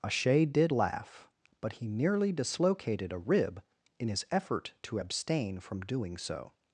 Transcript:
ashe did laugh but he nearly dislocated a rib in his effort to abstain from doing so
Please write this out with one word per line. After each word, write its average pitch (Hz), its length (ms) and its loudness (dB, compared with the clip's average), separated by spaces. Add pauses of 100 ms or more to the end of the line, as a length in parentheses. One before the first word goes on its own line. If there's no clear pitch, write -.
ashe 139 480 4
did 151 220 4
laugh - 580 -2 (320)
but 110 120 -4
he 117 140 -8
nearly 190 440 2
dislocated 143 800 0
a 90 80 -4
rib 95 420 0 (380)
in 117 100 -2
his 101 220 -4
effort 170 420 -2 (100)
to 107 160 -4
abstain 98 640 -4
from 95 200 -8
doing 95 360 -4
so - 360 -8 (200)